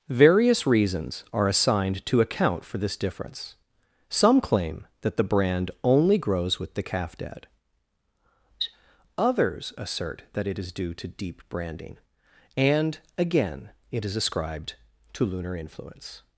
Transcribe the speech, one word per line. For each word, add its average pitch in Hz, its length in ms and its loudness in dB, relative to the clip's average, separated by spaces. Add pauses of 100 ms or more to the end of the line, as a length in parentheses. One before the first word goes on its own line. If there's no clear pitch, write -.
Various 180 580 6
reasons 92 640 2
are 104 160 2
assigned 98 600 2
to 120 140 4
account 110 440 0
for - 120 -10
this 98 200 -4
difference. - 580 -8 (540)
Some 247 320 6
claim - 460 -2 (140)
that - 160 -2
the 113 60 2
brand 92 480 2 (120)
only 156 340 4
grows 92 420 -2
with 87 140 -8
the 101 100 -4
calf; 90 320 -6
dad - 320 -10 (1700)
others 196 600 0
assert - 460 -8 (100)
that 98 140 -2
it 98 100 -4
is 90 140 -8
due 87 240 -6
to - 120 -10
deep 87 400 -10
branding; 82 500 -8 (600)
and, 151 420 0 (180)
again, 123 540 -2 (200)
it 110 140 -4
is 98 100 -4
ascribed 80 600 -4 (380)
to 131 120 -2
lunar 92 320 -4
influence. - 640 -14 (140)